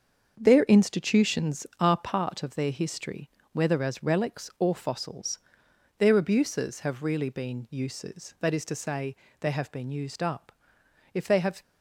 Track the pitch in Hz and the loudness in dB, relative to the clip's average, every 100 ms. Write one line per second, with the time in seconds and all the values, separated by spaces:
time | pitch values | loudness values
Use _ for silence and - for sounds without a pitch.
0 | _ _ _ - 220 262 - 208 196 180 | _ _ _ 2 6 6 8 6 6 -4
1 | - 214 208 - 160 143 - _ 175 170 | 2 4 4 0 -2 -4 -10 _ 2 2
2 | - 196 175 - 139 - 143 135 165 - | 0 -2 -4 -6 -8 -4 -4 -2 -6 -6
3 | - - 143 _ _ 160 160 160 135 131 | -10 -12 -16 _ _ 0 2 2 0 -4
4 | 147 170 226 - - _ 180 170 - 123 | 0 0 -2 -8 -18 _ -2 0 -6 -6
5 | - - - - _ _ _ _ _ _ | -10 -10 -10 -10 _ _ _ _ _ _
6 | 208 214 165 220 285 - 127 - 147 123 | 4 4 4 2 2 -2 -6 -4 -6 -4
7 | 151 156 139 135 127 123 120 135 131 - | -4 -2 -4 -6 -8 -8 -8 -6 -6 -6
8 | - - - _ 165 156 - 151 - 143 | -14 -14 -20 _ -2 -2 -4 -8 -6 -6
9 | 135 - _ _ 151 143 139 135 127 143 | -8 -10 _ _ -4 -2 -6 -8 -8 -6
10 | 139 - 175 143 - _ _ _ _ _ | -8 -6 -6 -6 -14 _ _ _ _ _
11 | _ 190 - 196 185 - _ _ | _ -8 2 2 2 -4 _ _